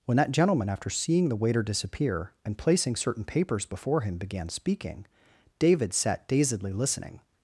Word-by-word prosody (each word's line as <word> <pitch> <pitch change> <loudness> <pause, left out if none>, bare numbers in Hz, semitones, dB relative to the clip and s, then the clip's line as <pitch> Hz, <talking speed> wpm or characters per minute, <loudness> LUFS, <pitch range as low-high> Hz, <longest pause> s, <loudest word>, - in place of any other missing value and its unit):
When 120 -1 +2
that 145 -1 +4
gentleman, 160 - +3
after 100 0 -5
seeing 165 - +2
the 120 - -1
waiter 115 +2 +1
disappear, 100 -5 -3
and 105 -1 -6
placing 160 - +3
certain 120 -1 -2
papers 115 - -1
before 140 +10 -2
him, 100 -5 -5
began 95 -2 -7
speaking, 180 - -5 0.5
David 170 +3 +4
sat - - +1
dazedly 120 -8 +1
listening. 125 +5 -2
120 Hz, 160 wpm, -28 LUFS, 100-155 Hz, 0.5 s, that